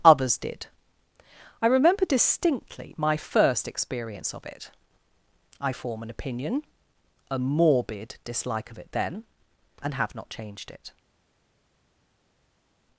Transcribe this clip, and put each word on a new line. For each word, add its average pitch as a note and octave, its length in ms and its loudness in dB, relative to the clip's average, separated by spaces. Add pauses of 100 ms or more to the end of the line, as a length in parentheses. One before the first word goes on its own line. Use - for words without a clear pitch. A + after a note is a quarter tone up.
Others C3 340 8
did. - 300 -10 (920)
I A3+ 60 2
remember C#4+ 380 4
distinctly - 920 -2
my D3+ 200 0
first D3+ 520 2
experience A#2 640 -6
of - 120 -14
it. - 260 -14 (880)
I C3+ 140 -2
form A2+ 320 -6
an A2+ 80 -10
opinion, C#3 520 -6 (680)
a C3 80 -4
morbid B2+ 840 2
dislike A#2 460 -6
of A2 80 -14
it - 140 -16
then, A#2+ 320 -4 (580)
and C#3+ 120 -4
have B2+ 200 -4
not A2+ 140 -12
changed G#2 420 -12
it. - 220 -18 (2000)